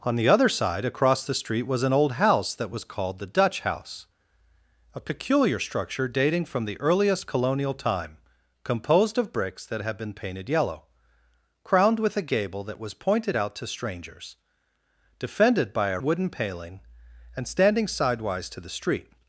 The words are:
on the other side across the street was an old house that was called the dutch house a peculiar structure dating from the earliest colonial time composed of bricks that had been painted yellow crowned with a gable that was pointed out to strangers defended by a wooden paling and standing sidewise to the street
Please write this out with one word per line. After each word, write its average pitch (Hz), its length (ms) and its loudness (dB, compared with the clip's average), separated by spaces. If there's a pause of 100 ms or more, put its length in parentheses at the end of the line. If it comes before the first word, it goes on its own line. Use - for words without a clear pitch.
on 120 120 0
the 117 120 4
other 131 220 6
side 95 340 -2
across 131 440 2
the 131 80 -2
street 113 280 -2
was 123 200 -2
an 131 100 2
old 143 200 4
house 135 420 2
that 107 160 -6
was 117 120 -8
called 92 360 -4
the 98 80 -8
dutch 185 340 2
house - 460 -6 (840)
a - 180 -10
peculiar 226 460 0
structure 123 520 -4
dating 147 340 0
from 117 220 -4
the 104 160 -6
earliest 190 440 2
colonial 135 480 0
time 90 440 -2 (480)
composed 165 520 2
of 220 140 -2
bricks 95 340 -4
that 110 140 -4
had 104 180 -4
been 107 160 -6
painted 95 360 -8
yellow 120 360 -2 (800)
crowned 202 340 4
with 220 200 0
a 208 40 0
gable 101 440 -2
that 101 120 -8
was 107 160 -8
pointed 208 440 0
out 107 180 0
to 117 140 -10
strangers 87 640 -8 (880)
defended 190 520 2
by 101 180 0
a 92 100 -2
wooden 165 320 -2
paling 92 520 -6 (540)
and 127 140 -6
standing 208 380 2
sidewise 113 640 -2
to 92 100 -12
the 85 80 -14
street - 400 -4 (200)